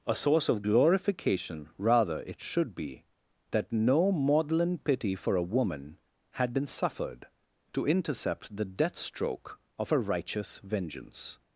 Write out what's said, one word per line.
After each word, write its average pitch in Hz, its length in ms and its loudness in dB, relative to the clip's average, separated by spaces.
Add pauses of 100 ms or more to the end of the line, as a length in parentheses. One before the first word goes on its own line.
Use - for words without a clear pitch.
A 113 80 2
source 151 340 4
of 107 140 2
glorification, 107 1160 2
rather, 101 440 2
it - 200 -10
should 143 340 -2
be, 69 300 -8 (460)
that 107 220 -2
no 131 380 4
maudlin 160 680 2
pity 120 360 0
for 98 200 0
a 87 80 2
woman 87 560 -2 (340)
had 123 200 -2
been 135 140 -2
suffered 67 600 -4 (460)
to 131 120 -2
intercept 131 680 -2
the 104 100 -2
death 95 320 -2
stroke - 640 -6 (200)
of 110 120 -4
a 151 80 4
righteous 98 640 -2
vengeance. 85 760 -6 (160)